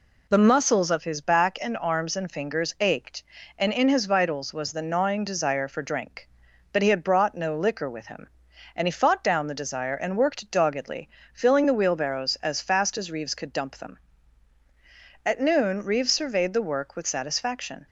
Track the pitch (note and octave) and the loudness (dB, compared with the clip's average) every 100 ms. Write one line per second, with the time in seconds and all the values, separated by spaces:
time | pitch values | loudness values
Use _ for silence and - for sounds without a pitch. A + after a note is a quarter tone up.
0 | _ _ _ G3+ G#3+ C4+ - G#3+ E3+ E3 | _ _ _ 6 8 6 4 2 2 0
1 | E3+ D3 D#3+ E3+ F#3 - A#3 A3+ E3 D#3+ | -2 -6 2 4 4 0 -8 -4 -2 -2
2 | E3 F#3+ F#3 D#3 C#3+ D3+ E3 - G3+ C#3+ | -2 -6 -6 -6 -4 -2 -4 0 0 0
3 | - - _ - - - G3 B3 C4 C#4 | -4 -16 _ -20 -20 -4 -2 2 2 2
4 | G3 G3 F3 C#3+ C3+ D#3 D3 D#3 D#3+ E3+ | 2 2 2 -2 -6 -8 -6 -6 -2 0
5 | G3 G3+ G3 F#3 D3+ C3+ C#3 - C#3+ C#3+ | 0 -2 -4 -2 -2 0 -4 -6 -4 -6
6 | - - - _ _ _ _ G3+ G3+ G3 | -6 -18 -20 _ _ _ _ 0 2 2
7 | F#3 F#3 G3+ F3 E3 D#3 G3 A3 C#3+ A#2 | 2 4 2 0 -4 0 0 0 -8 -8
8 | - - - _ _ - - - F3 - | -14 -18 -18 _ _ -20 -14 -4 -2 2
9 | C#4 F#4+ G#3 E3+ D3 C#3+ C#3 C3 B2+ C#3 | 2 4 2 0 -2 -6 -6 -4 -4 -4
10 | F3+ G3 C#4+ - - F#3 D#3+ C#3+ - - | -4 0 0 0 -2 2 2 0 -8 -12
11 | - - - - A#3+ C#4 C#4+ A#3+ F#3 E3 | -12 -20 -20 0 4 4 4 4 2 2
12 | C#3 C3+ C3+ - D#3 C#3+ - F#3+ G3 - | -2 -2 -4 -4 -4 -4 -2 0 0 -4
13 | F3+ D#3+ D3 - D3 D3 C#3 - - - | -8 -8 -6 -8 -6 -6 -6 -10 -16 -16
14 | _ _ _ _ _ _ _ _ _ - | _ _ _ _ _ _ _ _ _ -20
15 | - - - A3 C#4 E4 G#3 F#3+ G3 A3 | -20 -4 -2 0 2 2 2 -2 0 0
16 | B3+ - D4+ G3+ F3+ A3 F#3 C#3 C#3 - | 0 -2 0 0 2 0 -2 -4 -6 -8
17 | E3+ C#3 C3+ - B3 B3 - - - | -6 -6 -4 -4 -4 -6 -10 -14 -16